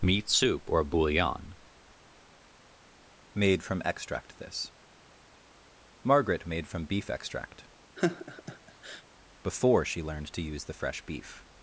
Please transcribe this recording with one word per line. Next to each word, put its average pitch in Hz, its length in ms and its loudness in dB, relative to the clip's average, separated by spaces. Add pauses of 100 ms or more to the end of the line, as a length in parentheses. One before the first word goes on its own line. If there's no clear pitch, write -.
Meat 95 280 2
Soup 101 360 2
or 82 160 4
Bouillon 78 680 2 (1800)
Made 98 300 4
from 92 200 -2
Extract - 540 -6
This - 320 -10 (1300)
Margaret 117 420 4
made 82 220 -4
from 82 160 -4
beef 98 260 -4
extract, - 540 -8 (1800)
before 104 420 4
she 82 200 -4
learned 76 300 -6
to 87 80 -4
use 76 240 -6
the 78 80 -8
fresh - 320 -6
beef. - 400 -10 (160)